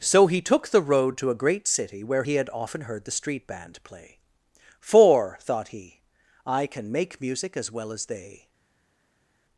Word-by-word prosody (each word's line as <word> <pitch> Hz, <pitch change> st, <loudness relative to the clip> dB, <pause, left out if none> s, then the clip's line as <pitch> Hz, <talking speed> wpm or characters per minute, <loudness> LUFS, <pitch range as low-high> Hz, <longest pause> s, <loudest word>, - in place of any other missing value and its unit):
So 195 Hz, +1 st, +8 dB
he 180 Hz, 0 st, 0 dB
took 275 Hz, -, +1 dB
the 215 Hz, -, +5 dB
road 135 Hz, -4 st, +1 dB
to 135 Hz, 0 st, -2 dB
a 120 Hz, -, -1 dB
great 190 Hz, -, -1 dB
city 100 Hz, 0 st, -1 dB
where 130 Hz, +3 st, -1 dB
he 145 Hz, +2 st, -3 dB
had 135 Hz, -2 st, -1 dB
often 115 Hz, +8 st, -8 dB
heard 110 Hz, -5 st, -11 dB
the -, -, -3 dB
street 140 Hz, -7 st, -8 dB
band 85 Hz, -2 st, -15 dB
play. -, -, -22 dB, 0.6 s
"For," -, -, +6 dB
thought 110 Hz, -, -5 dB
he, 90 Hz, -7 st, -18 dB, 0.5 s
"I 135 Hz, +2 st, -1 dB
can 110 Hz, -5 st, -12 dB
make 170 Hz, -1 st, -4 dB
music 130 Hz, +9 st, -6 dB
as 105 Hz, -, -5 dB
well 110 Hz, -1 st, -10 dB
as 110 Hz, -1 st, -7 dB
they." -, -, -13 dB
130 Hz, 180 wpm, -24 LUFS, 110-150 Hz, 0.6 s, So